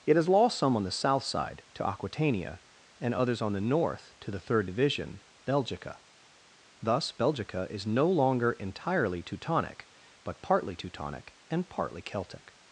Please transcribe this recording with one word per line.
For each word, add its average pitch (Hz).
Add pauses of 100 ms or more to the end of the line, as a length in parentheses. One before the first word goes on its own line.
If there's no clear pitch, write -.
It 151
has 165
lost 214
some 135
on 104
the 90
south 135
side - (120)
to -
Aquitania, 98 (400)
and 120
others 120
on 107
the 98
north 120
to -
the 95
third 110
division, 95 (220)
Belgica. 131 (840)
Thus 117
Belgica 113
is 101
no 127
longer 131
entirely 98
Teutonic, - (360)
but -
partly 139
Teutonic 71 (140)
and 175
partly 78
Celtic. - (140)